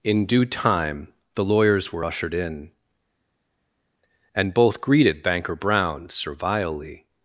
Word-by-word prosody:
In 105 -1 +1
due 125 +5 +3
time 80 - -2 0.2
the 100 - -1
lawyers 105 -1 +3
were 85 0 -5
ushered 85 0 -4
in, 80 -3 -6 1.6
and 95 -1 0
both 120 -2 +3
greeted 135 - +4
Banker 90 -1 -1
Brown 95 -8 -1
servilely. 80 -2 -5
90 Hz, 115 wpm, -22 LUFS, 80-105 Hz, 1.6 s, greeted